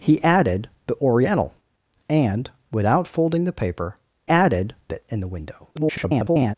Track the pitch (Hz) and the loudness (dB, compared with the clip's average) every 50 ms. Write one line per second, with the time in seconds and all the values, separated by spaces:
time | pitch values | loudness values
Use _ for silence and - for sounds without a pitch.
0 | - - 156 - - 165 175 190 160 101 90 98 110 - _ _ _ - 120 - | 4 2 2 4 4 2 4 4 2 2 -2 -2 -6 -10 _ _ _ -8 -4 0
1 | 139 131 117 120 127 101 208 143 - - _ _ _ _ _ _ _ _ _ _ | 0 2 4 4 2 2 2 0 -2 -4 _ _ _ _ _ _ _ _ _ _
2 | _ - 151 156 139 104 98 113 135 - _ _ _ _ - 110 104 104 127 175 | _ -2 0 2 2 2 0 -4 -6 -8 _ _ _ _ -4 0 2 2 2 2
3 | 175 - - 165 165 165 165 170 175 180 175 - - 87 85 - 87 87 - _ | 0 -2 -2 -2 0 0 0 -2 -2 -4 -4 -4 -6 -6 -4 -6 -8 -8 -8 _
4 | _ _ _ _ _ - 160 170 190 170 113 90 95 113 - _ _ - - - | _ _ _ _ _ 0 2 2 4 2 2 0 -2 -4 -8 _ _ -12 -12 -12
5 | _ _ 117 104 92 90 92 85 78 - - - - _ _ 156 151 156 - - | _ _ -8 -6 -6 -8 -10 -10 -12 -14 -16 -20 -20 _ _ -2 -2 -2 -2 -2
6 | - 107 151 123 208 185 170 156 127 107 104 | -2 0 0 0 2 2 2 2 2 2 0